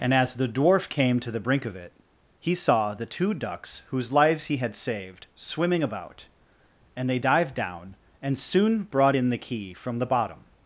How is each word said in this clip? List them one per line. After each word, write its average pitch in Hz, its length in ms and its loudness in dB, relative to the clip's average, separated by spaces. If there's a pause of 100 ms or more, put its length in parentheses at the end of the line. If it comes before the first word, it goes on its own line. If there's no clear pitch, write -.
And 127 140 2
as 127 180 4
the 127 140 -2
dwarf 147 420 2
came 123 300 2
to 120 100 -6
the 113 100 -4
brink 127 240 0
of 101 120 -8
it, 87 180 -14 (460)
he 175 160 0
saw 110 400 2
the 113 100 -6
two 196 300 -2
ducks 107 540 -8
whose 123 220 -4
lives 156 340 4
he 147 120 -2
had 120 180 -4
saved 95 600 -8
swimming 170 480 0
about; 101 420 -8 (720)
and 127 120 -2
they 127 120 0
dived 139 360 2
down 92 440 -8 (240)
and 139 180 -2
soon 214 440 2
brought 135 340 4
in 123 160 2
the 120 80 -2
key 101 340 -8
from 117 240 -8
the 120 80 -2
bottom. 110 420 -2 (180)